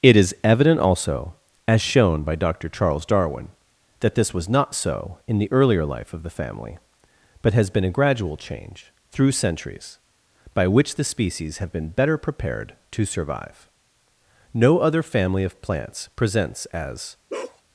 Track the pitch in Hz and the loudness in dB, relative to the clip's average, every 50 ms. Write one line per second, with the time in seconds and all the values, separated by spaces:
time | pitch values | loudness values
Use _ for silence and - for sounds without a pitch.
0 | - 131 113 104 95 90 - - - 107 117 120 147 160 165 - - 95 90 - | 10 10 10 10 6 4 0 0 4 4 4 6 6 4 4 4 4 2 2 2
1 | - - 71 62 60 87 - _ _ _ _ _ _ - 113 107 - - - 135 | 0 -4 -4 -4 -6 -10 -14 _ _ _ _ _ _ 2 2 2 2 4 4 4
2 | 113 90 80 76 73 78 80 80 - 82 - - - 80 - - 101 85 71 73 | 4 4 2 0 -2 -4 -2 0 -2 -2 -2 -4 -8 -12 -4 0 0 0 0 -2
3 | 82 - 107 98 90 76 71 - 65 - _ _ _ _ _ _ _ _ _ _ | 0 0 0 2 2 0 -4 -8 -12 -16 _ _ _ _ _ _ _ _ _ _
4 | - 107 - 123 107 - - 90 80 87 117 139 143 - - - - 90 67 50 | -2 0 0 0 -2 0 -2 -6 -4 0 0 0 0 -2 -6 -6 -4 -4 -4 -4
5 | 50 - 90 _ _ - 110 101 104 - 123 131 139 131 104 85 78 73 65 57 | -8 -12 -14 _ _ -4 -2 -2 0 0 2 2 4 4 4 2 0 -2 -4 -8
6 | 53 - - 80 78 82 - - 76 57 50 52 58 53 - - _ _ _ _ | -10 -12 -14 -12 -12 -12 -8 -8 -8 -8 -8 -12 -12 -14 -14 -16 _ _ _ _
7 | _ _ _ _ _ _ _ - - 135 101 123 107 92 - 110 92 92 87 135 | _ _ _ _ _ _ _ -2 -2 2 2 2 2 2 0 0 0 0 0 0
8 | 143 143 135 113 101 80 76 - - - - - - - - - - _ _ _ | 0 0 0 0 -4 -6 -6 -10 -10 -12 -12 -12 -12 -16 -20 -20 -20 _ _ _
9 | _ _ - - 135 139 131 - - 95 82 - - - - - - - - _ | _ _ 0 2 2 2 2 0 -2 -2 -2 -4 -8 -14 -14 -14 -18 -20 -20 _
10 | _ _ _ _ _ _ _ _ _ - _ - 92 92 101 127 147 - - - | _ _ _ _ _ _ _ _ _ -6 _ 0 2 4 4 4 4 2 -2 -6
11 | 143 - - - 110 87 - - 82 78 76 - 98 80 - 85 78 80 82 - | -6 -6 -2 -2 -2 -2 -2 -6 -8 -8 -6 -8 -8 -6 -6 -6 -6 -4 -2 0
12 | 135 151 160 147 - - 143 - - 80 58 53 53 - - _ _ _ - - | 0 0 0 -2 -4 -8 -6 -6 -6 -6 -6 -6 -10 -12 -16 _ _ _ -4 -4
13 | 104 - - 90 78 71 69 50 50 50 - - _ _ _ _ _ _ _ _ | -4 -4 -4 -6 -6 -6 -6 -8 -10 -16 -20 -20 _ _ _ _ _ _ _ _
14 | _ _ _ _ _ _ _ _ _ _ - 117 117 131 165 180 - 160 156 165 | _ _ _ _ _ _ _ _ _ _ 0 4 4 6 6 4 4 2 2 0
15 | 156 - - 113 92 92 92 95 95 90 - _ - - 95 73 57 - - - | -4 -2 0 0 0 2 0 0 -2 -4 -6 _ -6 -6 -6 -6 -6 -10 -14 -16
16 | - - _ - 123 104 92 113 90 62 - - - - - 85 76 67 58 - | -16 -16 _ -2 -2 0 0 -2 -2 -2 -6 -12 -14 -10 -10 -8 -8 -8 -10 -12
17 | - - - _ _ _ - - - - _ _ _ _ | -14 -16 -18 _ _ _ -10 -10 -10 -12 _ _ _ _